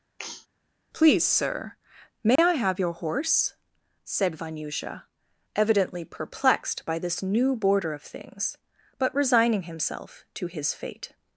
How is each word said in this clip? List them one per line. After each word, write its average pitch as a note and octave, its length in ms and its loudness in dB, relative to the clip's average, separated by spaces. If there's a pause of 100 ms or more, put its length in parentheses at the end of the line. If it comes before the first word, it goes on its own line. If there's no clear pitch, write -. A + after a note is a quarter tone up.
(920)
'Please C4+ 320 6
sir, - 520 -2 (460)
may C4 200 4
I F4 120 4
have G3 240 0
your F3 140 0
horse?' F#3 600 -2 (500)
said F3 320 -2
Vanyusha, D#3+ 680 -8 (520)
evidently G3 480 2
perplexed - 800 -2
by E3 140 -2
this E3+ 240 -4
new A#3+ 340 2
border G3 360 2
of D3 100 -8
things - 540 -10 (460)
but C4 140 0
resigning A#3 460 2
himself - 640 -8 (100)
to - 120 -4
his D3+ 260 -4
fate. - 400 -10 (240)